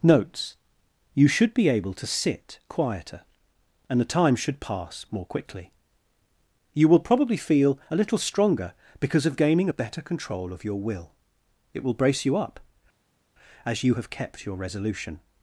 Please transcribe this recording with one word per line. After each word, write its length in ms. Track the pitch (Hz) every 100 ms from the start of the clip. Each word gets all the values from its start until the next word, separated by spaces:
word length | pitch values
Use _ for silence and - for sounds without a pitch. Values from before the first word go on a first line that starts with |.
Notes. 540 | 165 147 95 - - - _ _ _ _ _
You 140 | - 143
should 260 | - 233
be 160 | 254 180
able 240 | 113 98
to 140 | 92 -
sit 520 | - 180 113 - - _
quieter, 540 | - 139 95 - - _ _ _ _ _ _ _
and 140 | 123
the 140 | 117
time 200 | 165 165
should 240 | 120 - 139
pass 460 | - 95 85 - -
more 160 | 104 90
quickly. 460 | - - 95 82 _ _ _ _ _ _ _ _ _ _
You 140 | 151 156
will 140 | 165
probably 360 | - 240 262 202
feel 400 | - 147 139 135 -
a 60 | 170
little 220 | 208 214
stronger 560 | - - 208 170 87 _ _ -
because 260 | 139 160 147
of 80 |
gaining 340 | 135 151 165 190
a 120 | -
better 240 | 117 -
control 500 | - 165 - 92 92
of 140 | 90 104
your 160 | 101
will. 300 | 107 95 82 _ _ _ _ _ _
It 100 | -
will 120 | 131
brace 320 | 117 139 139 139
you 100 | 175
up, 240 | - - - _ _ _ _ _ _ _ _ - 120
as 160 | 117
you 120 | 127
have 180 | 120 -
kept 340 | - 120 -
your 100 | -
resolution. 640 | 92 92 98 107 101 - 76 _ _